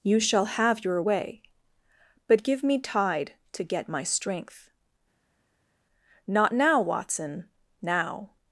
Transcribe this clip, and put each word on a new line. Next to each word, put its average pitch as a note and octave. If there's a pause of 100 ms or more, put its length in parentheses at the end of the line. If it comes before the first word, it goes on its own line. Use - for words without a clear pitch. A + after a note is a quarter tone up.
You G#3
shall G#3
have A3+
your F3+
way, F#3+ (840)
but A3
give C4+
me C#4
tide F#3+ (180)
to -
get E3+
my C#3+
strength. - (1600)
Not G#3+
now, C#4
Watson, E3+ (360)
now. F3 (200)